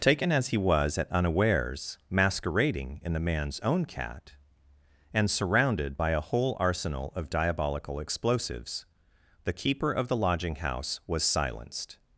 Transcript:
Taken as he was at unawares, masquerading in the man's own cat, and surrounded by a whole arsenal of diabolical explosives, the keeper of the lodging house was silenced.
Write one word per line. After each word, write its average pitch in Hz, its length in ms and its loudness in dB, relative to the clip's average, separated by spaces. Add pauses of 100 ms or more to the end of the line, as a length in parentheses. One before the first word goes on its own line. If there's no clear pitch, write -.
Taken 151 300 4
as 135 160 2
he 117 100 0
was 78 400 4
at - 140 -2
unawares, 87 880 2 (100)
masquerading 92 920 0
in 85 100 -2
the 80 60 0
man's 80 400 -2
own 160 260 0
cat, - 480 -10 (800)
and 107 160 4
surrounded 92 720 2
by 80 140 2
a 78 100 2
whole 123 360 0
arsenal 76 600 0
of 82 120 -6
diabolical 76 720 -2
explosives, 76 880 -4 (580)
the 90 80 0
keeper 139 400 0
of 123 160 0
the 127 80 0
lodging 87 400 0
house 71 500 -6
was 82 200 0
silenced. - 760 -4 (180)